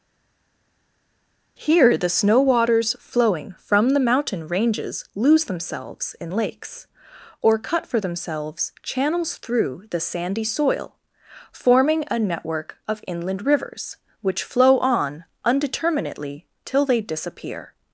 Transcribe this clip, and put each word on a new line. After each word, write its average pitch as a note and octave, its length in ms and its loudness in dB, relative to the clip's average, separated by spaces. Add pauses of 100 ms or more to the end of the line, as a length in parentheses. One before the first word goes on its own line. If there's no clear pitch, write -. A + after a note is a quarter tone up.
(1600)
Here D4 380 4
the F3 140 0
snow G#3 280 2
waters A#3 600 2
flowing G3+ 560 -2 (100)
from A#3 300 4
the C#4+ 40 2
mountain A#3+ 480 0
ranges G3 580 -2 (100)
lose D4 300 4
themselves C#3 760 -8
in E3+ 120 -6
lakes, - 540 -6 (560)
or A3 160 4
cut C4+ 300 -2
for - 140 0
themselves E3 720 -6 (100)
channels D#4+ 540 -2
through F#3+ 520 -2
the - 120 -2
sandy F#3 420 -4
soil, - 540 -2 (560)
forming C#4 580 4
a A#3 80 -2
network D#3+ 580 -4 (120)
of G#3+ 180 -4
inland F#3 380 -6
rivers, - 500 -2 (260)
which F#3+ 220 -2
flow C4 360 4
on E3 440 0 (220)
undeterminately C4 1000 -2 (200)
till C#4 200 2
they B3 140 2
disappear. D3+ 760 -8 (200)